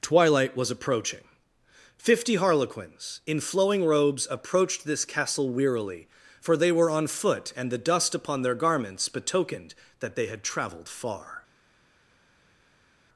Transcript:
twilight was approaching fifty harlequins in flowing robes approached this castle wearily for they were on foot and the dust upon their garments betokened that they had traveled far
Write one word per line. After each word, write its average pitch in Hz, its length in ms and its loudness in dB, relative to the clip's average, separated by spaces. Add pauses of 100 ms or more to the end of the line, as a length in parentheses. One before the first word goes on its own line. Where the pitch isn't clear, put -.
twilight 147 560 4
was 123 140 -2
approaching 123 500 -4 (720)
fifty 226 400 2
harlequins 147 920 -2
in 156 120 -2
flowing 190 460 0
robes 147 460 2
approached 180 520 0
this 147 220 -4
castle 143 440 -2
wearily 117 580 -2 (340)
for 165 160 2
they 175 140 4
were 165 180 4
on 156 160 0
foot - 500 -2
and 127 160 -4
the 123 60 -2
dust 170 380 0
upon 147 260 -4
their 123 140 0
garments 123 540 -2
betokened 135 680 -4 (240)
that 117 160 -10
they 120 100 -2
had 104 180 -12
traveled 87 460 -6
far - 480 -10 (1800)